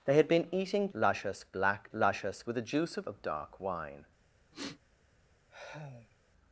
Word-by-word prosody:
They 135 - +5
had 155 - +9
been 170 0 +5
eating 190 +2 +1
luscious, - - +1
black 100 +2 0
luscious - - +1
with 120 +1 -4
a 125 - 0
juice 150 - -1
of 205 - -4
of 105 - -10
dark 75 +2 -5
wine. 80 -7 -6
120 Hz, 130 wpm, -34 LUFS, -, -, had